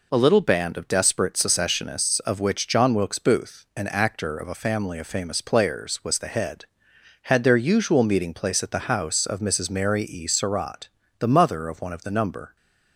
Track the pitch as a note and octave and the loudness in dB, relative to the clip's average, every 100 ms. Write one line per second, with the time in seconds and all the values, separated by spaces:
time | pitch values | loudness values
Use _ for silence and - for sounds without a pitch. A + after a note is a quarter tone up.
0 | _ B2 C3 G#3 F3 F2 F2 F2 E2+ F#2+ | _ 4 6 6 4 2 0 -6 0 2
1 | F#2 - F#2 - - - F2 - - C#2 | 2 0 -2 0 0 0 0 -2 -4 -4
2 | - - - G2+ G2+ F#2+ - A2+ C3 A2 | -2 -2 -2 -2 -2 -2 0 2 4 2
3 | G2 - C#3 G#2 - - _ - G2+ G2 | -2 0 2 2 0 -18 _ -8 -4 0
4 | A2 - E2 D#2 E2 - A2+ A2 F#2+ E2 | 0 -2 -6 -6 -8 -6 -4 -2 -4 -8
5 | D#2+ G2 F2 - - A#2+ F#2+ B1 - - | -6 -6 -4 -8 0 2 2 -2 -8 -8
6 | E2+ - E2 A#2 F2 D2 - _ _ _ | -4 -6 -4 -4 -4 -8 -20 _ _ _
7 | - _ - B2+ B2 A#2+ B2+ A3+ - D3+ | -20 _ 0 2 6 4 4 0 4 4
8 | A2 G2 E2+ E2+ F#2+ F2+ - F2 - A2 | 4 2 0 -4 -4 -2 -4 -6 -2 -4
9 | D#2 - - F#2+ G2+ F#2+ F2 F#2+ G2 G#2 | -2 -4 -4 -4 -2 -2 -4 -2 0 0
10 | G#2+ F2 E2 - G2+ G2 D#2+ - - _ | -4 -8 -2 0 0 -2 -4 -12 -20 _
11 | _ _ A#2 D3 F3 D#2+ E2 E2+ F2+ E2+ | _ _ 4 6 4 0 -6 -8 -8 -8
12 | G2 G#2 G#2 - - _ _ _ _ | -4 0 0 -4 -14 _ _ _ _